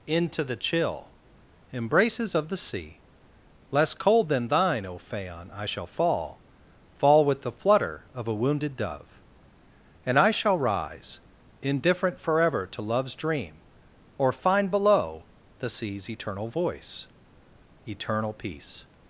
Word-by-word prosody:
Into 165 0 0
the 125 -4 -5
chill 165 +6 -1 0.6
Embraces 210 - +2
of 155 -2 0
the 195 - -3
sea, 80 - -4 0.7
Less 150 +3 +3
cold 220 -2 +4
than 130 -5 +1
thine, 155 - +2
O 90 -1 -10
Phaon, 90 -2 -10
I 105 +1 -7
shall - - -4
fall - - -2 0.4
Fall 150 +2 +6
with 140 -1 0
the 120 - -5
flutter 205 +1 +2
of 120 -2 -8
a 115 - -1
wounded 140 +4 -1
dove; 105 -7 -8 0.8
And - - +4
I - - +8
shall - - +2
rise - - -3 0.4
Indifferent 175 +7 +1
forever 160 - +2
to 120 - -8
love's 120 +4 -2
dream, 140 - -4 0.6
Or 130 -2 +3
find 195 +1 +2
below 200 - +2 0.3
The - - -4
sea's 100 -3 -3
eternal 110 -1 -7
voice, 170 +8 -3 0.8
Eternal 110 +1 -3
peace. 95 -9 -9
135 Hz, 130 wpm, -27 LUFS, 105-165 Hz, 0.8 s, I